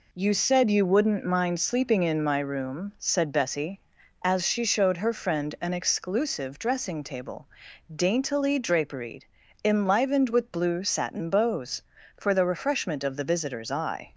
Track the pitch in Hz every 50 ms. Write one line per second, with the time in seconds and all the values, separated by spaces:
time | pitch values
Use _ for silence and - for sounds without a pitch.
0 | _ _ _ 175 190 208 202 - - - 262 262 254 208 208 208 196 175 190 202
1 | 208 220 208 196 - 180 180 180 180 175 175 165 - - - 254 262 254 226 190
2 | 175 165 156 156 151 147 143 143 143 139 139 135 131 131 131 156 196 202 - _
3 | - - - 185 165 147 139 151 135 135 - 143 147 175 196 - _ _ _ _
4 | - _ _ _ - 180 190 185 175 - - 233 240 214 - 220 196 185 180 165
5 | 196 233 220 - - 190 160 151 143 151 - _ - 175 180 180 - - - -
6 | - 180 185 240 311 - - - 135 131 139 - - 226 269 262 - - 165 156
7 | 143 - 151 123 127 127 123 - - _ - - - - - - _ - 160 147
8 | 180 185 214 254 269 - 285 285 277 277 285 285 233 - 175 165 151 - 151 131
9 | 120 117 - - - _ _ _ _ _ _ _ - 214 214 208 202 185 196 226
10 | 262 262 277 277 269 233 220 240 233 _ - 170 175 175 170 175 196 - - -
11 | 127 117 - - 165 165 180 202 226 240 214 147 127 - - - _ _ _ -
12 | - - _ - - 202 196 190 180 175 175 - - 277 285 - - 190 156 135
13 | 139 139 135 139 139 143 170 170 160 139 127 113 113 113 131 156 165 127 85 -
14 | - - -